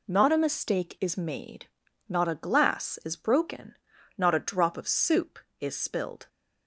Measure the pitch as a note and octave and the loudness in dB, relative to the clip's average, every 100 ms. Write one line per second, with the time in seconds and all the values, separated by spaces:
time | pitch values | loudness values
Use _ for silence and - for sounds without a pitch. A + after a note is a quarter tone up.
0 | - F#3 C4+ D#4+ D#4 - - F#3+ F3 - | 0 4 4 4 2 -2 0 0 0 -4
1 | F3+ G3 E3 B2+ - - - _ _ _ | -4 -2 -4 -6 -8 -16 -18 _ _ _
2 | _ F3 E3+ D#3+ D#3 B3+ C#4+ - - - | _ 0 0 -2 0 2 2 0 -8 -8
3 | D#3+ - - C#4 E4+ - - _ _ _ | -8 -6 2 2 0 -10 -14 _ _ _
4 | _ - F3+ D#3 - F#3+ E3+ E3 - - | _ 0 2 2 0 0 0 0 -4 -2
5 | - D#4+ - - _ _ C#3+ - - E3+ | 2 2 0 -14 _ _ -6 -6 -6 -4
6 | G2 G1+ - _ _ _ | -6 -8 -18 _ _ _